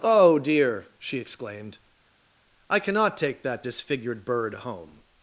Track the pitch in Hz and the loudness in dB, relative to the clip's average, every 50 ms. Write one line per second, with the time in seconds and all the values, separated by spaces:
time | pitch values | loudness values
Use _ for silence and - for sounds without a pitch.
0 | - 226 226 214 190 170 160 147 135 147 151 147 143 123 113 98 - - _ _ | 4 6 6 8 8 8 6 6 2 2 2 2 2 2 0 -6 -10 -16 _ _
1 | - - - 127 117 - - - 123 107 104 104 107 107 - - _ _ _ _ | -10 -8 -8 -8 -6 -6 -8 -8 -8 -12 -12 -14 -14 -16 -18 -20 _ _ _ _
2 | _ _ _ _ _ _ _ _ _ _ _ _ _ _ 190 208 202 202 196 214 | _ _ _ _ _ _ _ _ _ _ _ _ _ _ -2 0 0 0 0 2
3 | 220 196 - - 160 143 120 - - 135 120 113 - 123 117 - - - 143 131 | 0 0 0 -2 -4 -4 -4 -6 -6 -6 -6 -6 -6 -6 -6 -6 -4 -4 -6 -4
4 | 113 120 117 107 95 127 123 120 113 107 104 110 - 127 107 90 82 76 - - | -4 -8 -8 -8 -6 -4 -4 -4 -4 -6 -8 -10 -12 -12 -12 -12 -16 -20 -20 -20
5 | _ _ _ _ | _ _ _ _